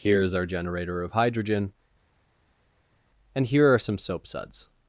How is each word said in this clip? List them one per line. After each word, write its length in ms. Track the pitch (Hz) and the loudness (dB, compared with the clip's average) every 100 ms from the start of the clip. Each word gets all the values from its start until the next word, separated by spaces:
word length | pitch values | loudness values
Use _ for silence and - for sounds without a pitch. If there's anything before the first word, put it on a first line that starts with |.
Here 220 | 104 101 | 4 4
is 100 | 95 | 2
our 140 | 92 90 | 0 -2
generator 560 | 87 87 87 87 87 | -4 -4 -6 -6 -6
of 80 | 87 | -2
hydrogen, 600 | 113 120 117 104 104 98 _ _ _ _ _ _ _ _ _ _ _ _ _ _ _ _ 135 | 0 0 0 -2 -2 -2 _ _ _ _ _ _ _ _ _ _ _ _ _ _ _ _ -4
and 100 | 123 | 0
here 260 | 143 147 | 4 6
are 60 | 120 | 4
some 200 | - 101 | 2 -4
soap 280 | - 87 - | -4 -8 -8
suds. 420 | - - - - _ | -12 -12 -18 -20 _